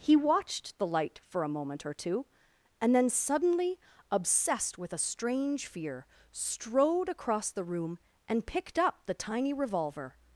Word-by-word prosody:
He 300 - +8
watched 310 +6 +2
the 200 - +1
light 160 -2 -2
for 180 -2 -1
a 150 -1 -3
moment 145 0 -7
or 145 - -5
two, 175 - -3 0.6
and 235 +2 +6
then 250 0 +6
suddenly, 350 +8 +2 0.3
obsessed 185 -2 +3
with 175 -1 -9
a 170 - +1
strange 270 +4 -1
fear, 145 -6 -9 0.2
strode 290 +10 +2
across 225 - -1
the 195 - -5
room 170 -1 -5 0.3
and 225 0 0
picked 360 -1 -3
up 360 +1 +2
the 185 - -2
tiny 240 +9 -2
revolver. 160 - -3
225 Hz, 155 wpm, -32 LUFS, -, 0.6 s, He